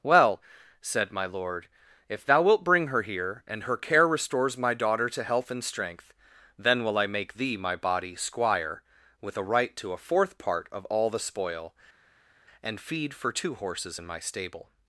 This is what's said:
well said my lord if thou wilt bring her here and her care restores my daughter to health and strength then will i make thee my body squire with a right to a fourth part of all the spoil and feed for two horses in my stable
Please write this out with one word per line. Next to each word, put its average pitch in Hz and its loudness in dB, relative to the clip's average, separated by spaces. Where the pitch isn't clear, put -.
well 139 6
said 107 -2
my 95 -2
lord 90 -6
if 107 -6
thou 143 8
wilt 202 6
bring 175 4
her 127 0
here 98 -6
and 107 -8
her 123 -2
care 160 4
restores 135 0
my 123 0
daughter 117 0
to 120 -4
health 120 0
and 123 -6
strength - -8
then 120 2
will 107 2
i 104 4
make 101 -6
thee 123 -4
my 92 -2
body 90 -2
squire 87 0
with 101 -8
a 101 -2
right 117 0
to 95 -6
a 90 -8
fourth 185 0
part 85 -2
of 98 -10
all 110 0
the 110 -4
spoil 85 -6
and 110 -8
feed 151 -6
for - -4
two 165 -4
horses 90 -8
in 85 -12
my 82 -8
stable - -10